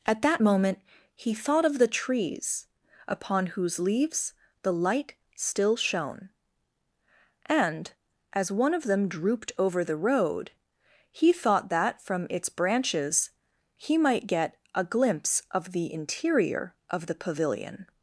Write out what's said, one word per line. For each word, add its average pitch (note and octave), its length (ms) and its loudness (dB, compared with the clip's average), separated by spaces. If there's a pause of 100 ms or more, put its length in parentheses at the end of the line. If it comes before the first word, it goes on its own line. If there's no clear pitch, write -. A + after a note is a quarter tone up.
At A3 180 2
that D4+ 180 4
moment G3 400 4 (340)
he A3+ 200 -4
thought D4+ 300 2
of D4 140 2
the A#3+ 100 6
trees, - 800 -4 (400)
upon F#3+ 400 -2
whose F3 320 -4
leaves A3+ 540 -2 (300)
the F#3+ 100 0
light F#3 420 0 (200)
still G#3+ 420 0
shone; F3+ 540 -4 (1160)
and F3+ 460 0 (400)
as G3 200 0
one C4 220 2
of D#4+ 100 -4
them G3 240 2
drooped F#3+ 500 -2
over F3+ 260 2
the E3 120 -2
road, F3+ 560 0 (580)
he E4 220 4
thought G#3 380 2
that E3+ 300 0
from F3+ 300 -4
its F3+ 180 -4
branches F3 840 0 (460)
he - 220 0
might C4+ 280 2
get E3 300 0 (180)
a F#3+ 100 0
glimpse F3 680 0
of F3+ 220 -4
the E3+ 200 -4
interior F3+ 840 -2 (140)
of E3+ 160 -4
the E3 80 -4
pavilion. D#3 720 -4 (160)